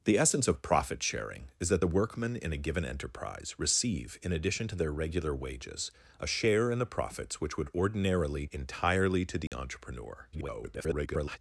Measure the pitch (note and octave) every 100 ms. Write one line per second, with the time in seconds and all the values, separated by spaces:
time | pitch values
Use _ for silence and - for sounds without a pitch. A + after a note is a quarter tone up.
0 | - G#2 D#3 D3 A#2 D#2+ - D2+ - A#1+
1 | - A1+ G#1 G1+ B1 _ F2 F#2 F2 F2+
2 | A2 - A#2 A#2+ E2 D2 C#2 D#2 C#2+ C#2
3 | - - G1+ G1+ - - - - A#2+ D#2+
4 | A#1 - F2+ E2 F2+ - A2+ F2 D#2 D2+
5 | D#2+ E2+ D#2 C#2 C2 C2 - G1+ - -
6 | - - - - A2+ G#2+ A#2+ A#2+ B2 -
7 | A#1 - A#1+ - D2 - D2 - G2 G#2+
8 | F#2+ F#2 D2+ D2 D2 D2 C2+ - E2+ F#2
9 | F#2+ F#2 F#2 E2+ - B1+ B1+ - - A#1+
10 | A1 G1+ - D#2 D2+ G#1+ - - D#2+ D2
11 | D2 - D2+ -